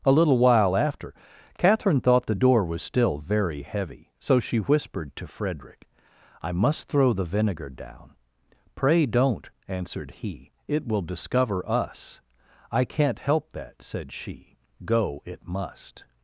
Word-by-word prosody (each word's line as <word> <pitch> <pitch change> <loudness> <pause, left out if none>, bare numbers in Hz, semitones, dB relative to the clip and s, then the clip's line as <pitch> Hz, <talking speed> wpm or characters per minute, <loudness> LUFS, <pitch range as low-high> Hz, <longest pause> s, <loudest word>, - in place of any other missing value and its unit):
A 135 - +6
little 145 -2 +6
while 115 -7 +6
after, 145 +8 -1 0.4
Catherine 195 - +4
thought 125 0 +4
the 110 - 0
door 125 +1 +5
was 85 -1 -4
still 120 -11 +1
very 85 -2 -2
heavy: 95 -1 -7
so 130 - +3
she 120 - -2
whispered 110 - -1
to - - -8
Frederick, - - -8 0.5
'I 85 +2 -4
must 105 - +1
throw 135 -4 +4
the 95 -5 -2
vinegar 90 -5 -1
down.' - - -16 0.6
'Pray 155 +4 +4
don't,' 125 -1 +1 0.2
answered 90 -2 -6
he, - - -10 0.2
'it 150 -2 -2
will 110 -3 0
discover 95 +3 -1
us.' - - -3 0.5
'I 125 +3 +2
can't 145 -2 0
help 155 +2 0
that,' - - -12
said - - -8
she, - - -11 0.3
'go 110 -11 0
it - - -12
must. 95 0 -8
115 Hz, 150 wpm, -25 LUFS, 90-135 Hz, 0.6 s, A